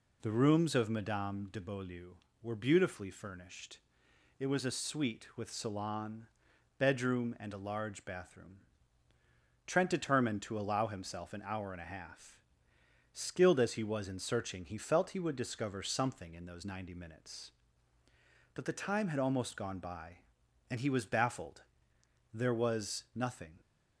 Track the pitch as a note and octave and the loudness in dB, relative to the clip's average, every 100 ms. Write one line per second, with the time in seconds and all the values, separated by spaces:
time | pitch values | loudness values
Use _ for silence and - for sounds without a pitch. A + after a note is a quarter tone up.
0 | _ _ A#2 A2 C#3+ D#3 E3 C3+ A2 A2 | _ _ -2 6 6 8 6 2 2 0
1 | G2+ G#2 G2+ G2 G2 G#2+ F2+ G2 F#2+ F2 | -2 -2 -2 -4 -6 -8 -6 -6 -6 -10
2 | F2+ F#2 _ _ A2+ A2 A#2+ F3 F#3 - | -14 -20 _ _ -6 -2 6 6 6 0
3 | G2 - G#2 F2+ F2+ - - - _ _ | -10 -8 -12 -12 -16 -16 -16 -18 _ _
4 | _ _ _ _ C3+ C#3 B2 - - D3+ | _ _ _ _ 0 2 0 -2 -4 0
5 | C3+ A2 - - A2+ - A2+ G2+ G#2+ G#2+ | 0 -2 -12 -10 -8 -6 -4 -2 -2 -4
6 | G#2+ A2 A2+ _ _ _ _ _ C3+ C3 | -6 -10 -16 _ _ _ _ _ 4 6
7 | B2+ B2 A#2+ A#2+ G#2 G2+ G2+ G#2+ G#2+ G2+ | 4 4 2 -2 -4 -4 -4 -2 -4 -6
8 | - F2+ F2+ F#2+ E2+ G2 - _ _ _ | -8 -8 -10 -18 -20 -20 -20 _ _ _
9 | _ _ _ _ _ _ - F3+ F3+ D#3+ | _ _ _ _ _ _ 2 4 4 2
10 | - C3+ A#2+ G#2 - G#2+ G2+ G#2 A2 G2 | 6 6 6 0 -4 -4 0 2 0 -2
11 | F#2+ F2+ E2+ G2+ G2 G#2+ G2+ F2+ E2+ F#2+ | -6 -8 -8 -10 -6 -6 -6 -8 -10 -10
12 | D#2+ D#2+ - - _ _ _ _ _ _ | -12 -16 -20 -20 _ _ _ _ _ _
13 | _ - - - F3+ C#3 A#2 - G#2+ G#2+ | _ -8 -6 6 6 8 4 2 -2 -2
14 | F#2+ F#2+ - A#2+ - F#2+ E2+ G#2 - D#3+ | -4 -6 -2 -2 -2 -8 -8 -8 2 2
15 | F3+ F#3+ E3 C3 A#2 - G#2+ G2 - - | 2 -2 -2 -2 -6 -4 -6 -4 -4 0
16 | C3 - E2+ E2+ F2 F2 G2 F#2+ F2+ F2 | 0 -2 -12 -12 -12 -10 -8 -8 -10 -10
17 | E2+ D#2 - - - _ _ _ _ _ | -12 -14 -16 -14 -16 _ _ _ _ _
18 | _ _ _ _ _ - C3 D#3 - G#3 | _ _ _ _ _ -6 -4 -4 0 0
19 | G3+ C#3 C3 C3+ A#2 - G2 F#2+ F2 F2 | 2 2 4 2 0 -4 -6 -4 -6 -8
20 | E2 F2 _ _ _ _ _ B2 C#3 C3 | -12 -16 _ _ _ _ _ -2 2 2
21 | - A2+ A#2+ - D2+ - - _ _ _ | 2 4 4 2 -10 -12 -20 _ _ _
22 | _ _ _ A2 B2 A2+ A#2 A2+ G#2 - | _ _ _ 0 2 4 2 2 -2 -8
23 | - A#2 B2 - D#2+ E2+ _ _ _ _ | -8 -2 -2 -4 -16 -18 _ _ _ _